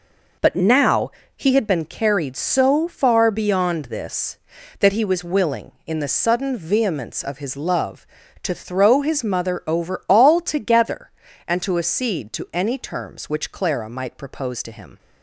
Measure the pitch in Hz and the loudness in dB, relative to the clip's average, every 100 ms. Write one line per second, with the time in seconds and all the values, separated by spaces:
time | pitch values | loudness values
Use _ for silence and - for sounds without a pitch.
0 | _ _ _ _ 208 - 185 262 226 117 | _ _ _ _ 0 4 4 4 4 2
1 | 120 - _ _ 277 262 214 175 160 - | -2 -10 _ _ 2 2 2 -2 -2 -2
2 | 220 208 143 127 - - 262 294 330 - | 0 2 -2 -6 -2 2 4 4 0 0
3 | 254 226 226 214 208 190 180 165 123 107 | 2 4 4 2 0 2 0 -2 -4 -6
4 | 82 - - - _ - - - 196 196 | -6 -6 -8 -12 _ -20 -20 2 2 2
5 | 208 180 175 190 165 117 71 _ - 160 | -2 -4 -2 0 0 -2 -10 _ -6 -4
6 | 147 - 226 233 277 247 160 214 214 151 | -4 -2 0 0 -2 -4 0 0 2 -2
7 | 113 - - 139 139 135 160 175 104 101 | -6 -8 -8 -8 -8 -6 -2 0 -2 -8
8 | _ - - - - 175 - 180 202 269 | _ -20 -20 -12 -6 -6 -4 4 6 6
9 | 285 302 220 180 180 180 - 170 170 185 | 2 -2 -2 -2 0 -2 -2 -2 -2 -6
10 | - 208 269 339 339 294 208 233 226 - | 2 6 6 6 0 -6 2 2 2 -4
11 | - _ - - - 175 202 175 165 - | -10 _ -20 -20 -4 -2 0 -2 -2 -2
12 | 247 170 104 - 120 175 202 262 - 143 | -2 -4 -6 -10 -6 -2 -2 -2 -6 -8
13 | 98 - - 151 - - 180 135 110 123 | -8 -12 -4 -4 -4 -2 0 0 -4 -6
14 | 131 - 139 - 131 123 - 110 82 58 | -8 -8 -14 -6 -6 -4 -10 -12 -18 -20
15 | _ _ | _ _